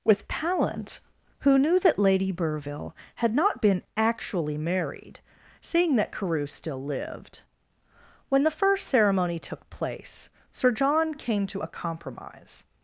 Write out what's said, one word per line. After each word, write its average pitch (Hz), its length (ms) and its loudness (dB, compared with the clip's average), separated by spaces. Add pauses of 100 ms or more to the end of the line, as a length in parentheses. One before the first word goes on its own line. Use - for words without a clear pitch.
With 214 240 4
Pallant, 311 720 -2 (400)
who 269 180 6
knew 311 220 4
that 349 200 4
Lady 190 320 2
Burville 156 640 -4 (220)
had 220 200 0
not 330 260 0
been 196 220 4 (120)
actually 190 640 -2
married, 165 640 -4 (400)
seeing 339 360 2
that 220 160 2
Carew 160 360 -2
still 135 360 -8
lived, 101 580 -6 (880)
when 269 140 4
the 311 80 2
first 392 360 0
ceremony 190 520 2
took - 300 -10
place, - 600 -8 (220)
Sir - 200 2
John 302 420 2
came 208 340 -2
to - 140 -6
a - 80 -6
compromise. - 960 -10 (200)